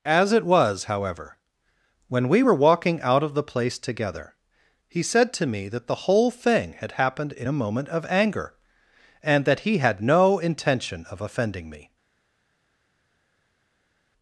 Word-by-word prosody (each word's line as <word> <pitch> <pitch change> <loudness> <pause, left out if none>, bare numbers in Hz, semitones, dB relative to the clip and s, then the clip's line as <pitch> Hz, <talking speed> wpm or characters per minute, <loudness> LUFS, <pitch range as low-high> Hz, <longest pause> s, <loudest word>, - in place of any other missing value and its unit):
As 175 +7 +3
it 230 -1 +4
was, 165 - +3
however, 95 -6 -6 0.7
when 125 0 -1
we 200 - +5
were 245 -5 +5
walking 165 +2 +3
out 130 +4 +2
of 150 -2 -4
the 145 - 0
place 125 -3 -4
together, 105 - -8 0.5
he 170 - -4
said 235 +9 +3
to 170 - -2
me 100 -5 -6
that 120 +3 -9
the - - -5
whole 220 +6 +4
thing 240 -2 0
had - - -11
happened 135 +3 -2
in 125 -2 -8
a 140 0 -2
moment 120 +7 -4
of 165 -2 -4
anger, 200 +2 -1 0.7
and 145 -2 +2
that 140 -3 +3
he 210 -1 0
had 115 - +1
no 185 - +5
intention 145 - -3
of 105 0 -13
offending 100 -7 -6
me. 75 -1 -20
145 Hz, 155 wpm, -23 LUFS, 115-175 Hz, 0.7 s, we